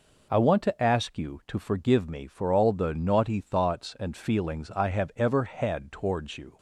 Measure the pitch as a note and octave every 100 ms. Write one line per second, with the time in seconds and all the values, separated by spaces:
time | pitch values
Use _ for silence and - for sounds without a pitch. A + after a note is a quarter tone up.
0 | _ _ _ G#2+ B2 G3+ - - A#2 A#2+
1 | - - D2+ C#2 - G2+ - G2 A#2+ B2+
2 | E2 D2+ C2+ - F#2 F#2+ A2 G2 E2+ D#2+
3 | F2 G#2 A2+ G#2+ - F#2 F2+ E2+ - -
4 | F#2 D#2 - G#2+ E2+ D#2 D#2 F#2+ G2 F#2+
5 | F2+ - A#2 C3+ B2+ - A#2 D#2 C#2 -
6 | G2 F2 D2+ - B1+ _